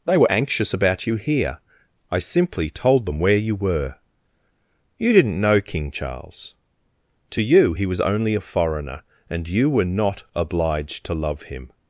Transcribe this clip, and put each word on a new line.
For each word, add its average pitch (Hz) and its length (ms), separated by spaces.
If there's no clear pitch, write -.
They 180 120
were 131 160
anxious 107 420
about 95 340
you 113 100
here; 107 440
I 90 80
simply 95 520
told 127 360
them 76 140
where 98 160
you 110 200
were. 85 400
You 233 140
didn't 113 280
know 107 200
King 76 300
Charles; 67 640
to 113 120
you 135 320
he 98 140
was 90 140
only 107 340
a 104 60
foreigner 76 640
and 85 180
you 117 220
were 113 160
not 98 380
obliged 80 720
to 85 80
love 76 300
him." 65 280